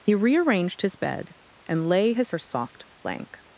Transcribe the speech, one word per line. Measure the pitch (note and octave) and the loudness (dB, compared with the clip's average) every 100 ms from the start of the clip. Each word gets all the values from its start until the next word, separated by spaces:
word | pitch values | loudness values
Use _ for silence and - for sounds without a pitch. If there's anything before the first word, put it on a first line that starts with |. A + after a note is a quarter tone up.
He | - | 2
rearranged | G#3 A3+ D#4 E4 G3 F3 - | 2 4 4 2 2 0 -2
his | G3 | -6
bed | - C#3+ C3 - - - - - | -4 -6 -6 -10 -18 -20 -18 -4
and | E3 E3 | -2 2
lay | F3+ A3 | 2 2
his | A#3 B3 | 0 -2
her | E3 | -4
soft | - B2 B2 - - | -6 -6 -6 -12 -20
flank. | - - - - - - | -12 -10 -10 -12 -16 -20